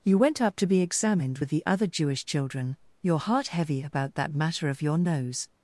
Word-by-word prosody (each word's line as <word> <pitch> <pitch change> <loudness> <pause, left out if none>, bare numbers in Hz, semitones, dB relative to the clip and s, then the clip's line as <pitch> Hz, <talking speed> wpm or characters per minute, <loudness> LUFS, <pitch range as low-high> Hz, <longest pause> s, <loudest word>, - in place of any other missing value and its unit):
You 195 -1 +5
went 275 +6 +4
up 215 -4 +2
to 200 - +1
be 190 0 +4
examined 175 -7 +1
with 145 -1 -3
the 155 +3 -1
other 195 +3 +2
Jewish 145 -6 -1
children, 135 -3 -3 0.2
your 170 -4 +2
heart 240 - +1
heavy 160 -6 -2
about 140 -1 -4
that 155 - -2
matter 155 +2 0
of 140 +1 -3
your 150 +1 +1
nose. 140 -8 -1
155 Hz, 215 wpm, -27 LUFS, 140-190 Hz, 0.2 s, You